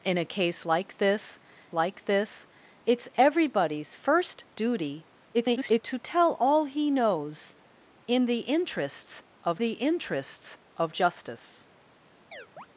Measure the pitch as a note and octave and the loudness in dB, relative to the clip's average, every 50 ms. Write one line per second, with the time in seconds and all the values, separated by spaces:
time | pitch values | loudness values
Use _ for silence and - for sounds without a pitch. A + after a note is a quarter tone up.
0 | _ F#3+ F#3 F3+ E3 - - G3+ F3+ E3+ F3 - - E3+ D#3+ E3+ G3 - - - | _ 0 0 0 -2 -4 -2 -2 -2 -2 -2 -4 -2 0 0 0 -2 -6 -4 0
1 | G#3 G3 G3+ G#3+ - - - - _ - - - - - - E3 E3 F#3+ F#3+ - | 2 2 2 0 -4 -14 -20 -20 _ -20 -20 -20 -18 -4 0 0 0 0 -2 -6
2 | - - G3+ G3 G#3 - - - - _ _ - - - - _ _ - B3 A#3+ | -2 0 2 2 2 -2 -8 -20 -20 _ _ -20 -20 -20 -20 _ _ 0 0 0
3 | - - _ - B3+ D4 C#4 E4 D#4+ C4+ - G3+ F3 D#3 D3+ D3+ D3+ - - - | 0 -4 _ 6 6 6 6 2 0 2 2 0 0 0 -2 -6 -8 -10 -14 -6
4 | - C4+ D4+ E4+ F4 - - - - - _ - G#3+ A#3+ B3 G#3 D#3+ C#3+ C#3 D#3+ | 0 2 2 2 2 -2 -8 -14 -16 -18 _ -2 -2 0 0 -2 -2 -6 -6 -10
5 | D#3+ _ _ _ _ _ - A#3 A#3 B3+ A#3+ A#3+ C#4 - A3 A3+ - - C4 B3 | -14 _ _ _ _ _ -2 0 2 2 0 0 2 2 0 0 2 -4 -8 -6
6 | - - - F4 F4 E4 - - A#3 C4+ D4 D#4 D#4 C4+ C4+ D4+ D4 D4 C#4 C4+ | -6 -2 2 4 4 4 4 2 2 4 4 4 2 0 -2 -2 0 2 2 2
7 | A#3 A3 F#3 D#3 D3 D3+ D3+ - - - - - - _ - _ - _ _ _ | 4 2 2 0 -2 -6 -8 -10 -14 -14 -18 -20 -20 _ -20 _ -20 _ _ _
8 | _ - B3 B3+ B3+ A#3 A#3+ A#3 - - C#4+ E4 F4+ - - F#3 C#3+ C#3+ - - | _ 0 2 2 4 2 0 -2 0 0 0 0 0 0 -2 -4 -4 -4 -6 -12
9 | - - - - - _ - _ - E3+ E3+ E3+ A#3 A3+ G#3+ - A#3 D4 E4+ E4 | -16 -16 -18 -18 -20 _ -20 _ -4 -4 0 0 -2 -2 -2 0 0 0 0 0
10 | - - F3+ C#3 C#3 - - - - - - - _ _ _ - E3 D#3+ - - | -2 -4 -4 -4 -4 -8 -16 -20 -18 -20 -20 -20 _ _ _ -4 -4 -4 0 2
11 | F#3 F3+ - - - - A#2 - - - - - - - - _ _ _ _ _ | 2 2 2 -2 -12 -12 -12 -12 -16 -20 -20 -20 -20 -20 -20 _ _ _ _ _
12 | _ _ - _ _ _ - C#5 - - - - - - _ | _ _ -20 _ _ _ -20 -20 -20 -20 -20 -20 -20 -20 _